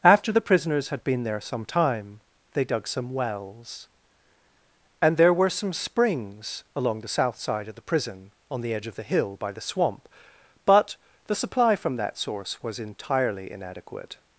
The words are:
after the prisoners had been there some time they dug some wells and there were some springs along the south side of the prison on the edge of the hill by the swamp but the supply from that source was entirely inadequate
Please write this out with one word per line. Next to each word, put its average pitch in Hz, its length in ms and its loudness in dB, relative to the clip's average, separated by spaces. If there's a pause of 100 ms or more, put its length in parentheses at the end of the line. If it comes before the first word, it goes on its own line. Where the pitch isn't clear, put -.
after 202 280 8
the 214 100 2
prisoners 156 480 2
had 139 160 -6
been 127 200 0
there 107 180 -2
some 113 240 -8
time 110 540 0 (340)
they 139 100 0
dug 123 240 -2
some 127 240 -6
wells 113 760 -6 (1120)
and 160 160 4
there 170 160 8
were 185 160 4
some 190 240 -4
springs 117 880 -2 (100)
along 113 280 -2
the - 60 -12
south 127 300 0
side 107 300 -4
of 107 60 -14
the - 80 -16
prison 98 480 -4 (200)
on 123 120 -4
the 117 100 -2
edge 110 140 -4
of 113 100 -8
the 113 60 -8
hill 110 360 0
by 101 140 -6
the - 80 -12
swamp 143 480 -4 (560)
but 202 320 6 (300)
the 208 100 -2
supply 226 400 2
from 131 220 -2
that 104 200 -4
source - 440 -6
was 113 180 -6
entirely 107 720 -2
inadequate 95 640 -12 (240)